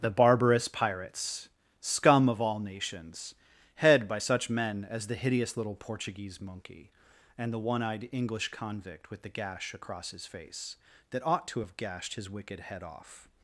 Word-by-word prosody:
The 115 - +1
barbarous 120 +2 +7
Pirates, 95 -4 -3 0.3
scum 140 -3 +7
of 115 -2 +1
all 110 -2 +1
nations, 95 -5 -8 0.4
head 150 -8 +7
by 110 - -3
such 125 +4 +1
men 110 -4 -2
as 115 -2 -6
the 120 - -4
hideous 125 -1 0
little 105 -3 -4
Portuguese 100 -3 -9
monkey, 95 -1 -16 0.4
and 115 -1 -4
the 115 - -4
one 120 +1 -1
eyed 110 +1 -4
English 120 -4 -2
convict 100 -6 -11
with - - -13
the - - -11
gash - - -7
across - - -10
his - - -12
face, - - -10 0.3
that 125 0 -5
ought 170 +2 +1
to 120 - -4
have 100 -5 -9
gashed 90 0 -6
his 105 -4 -10
wicked 100 -1 -11
head 95 +1 -11
off? 85 -2 -16
110 Hz, 170 wpm, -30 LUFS, 100-120 Hz, 0.4 s, barbarous